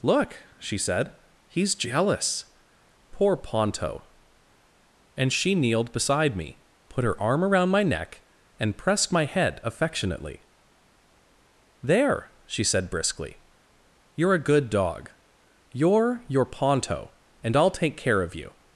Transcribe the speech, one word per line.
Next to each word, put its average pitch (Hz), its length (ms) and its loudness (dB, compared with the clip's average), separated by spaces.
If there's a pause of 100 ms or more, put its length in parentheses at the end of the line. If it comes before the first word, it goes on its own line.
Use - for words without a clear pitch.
"Look," 190 340 2 (240)
she - 180 -6
said, 95 380 -2 (320)
"he's 190 280 -2
jealous. - 800 -2 (560)
Poor 202 240 2
Ponto!" 107 680 -2 (1080)
And 131 160 0
she 185 240 2
kneeled 117 360 2
beside 143 440 0
me, 80 300 -10 (240)
put - 140 -2
her 113 160 0
arm 127 240 2
around 190 260 2
my 202 140 2
neck 87 400 -2 (360)
and 107 180 -2
pressed - 340 0
my 170 140 2
head 139 380 -2
affectionately. 101 760 -4 (1400)
"There!" 214 500 2 (140)
she - 180 -4
said 95 260 0
briskly. - 520 -6 (760)
"You're 180 180 2
a 180 60 2
good 143 300 2
dog. 95 420 -2 (600)
You're 220 560 2
your 131 180 2
Ponto - 680 -2 (300)
and 113 120 0
I'll 165 160 6
take 160 260 -2
care 107 240 2
of 87 140 -6
you." - 180 -12 (220)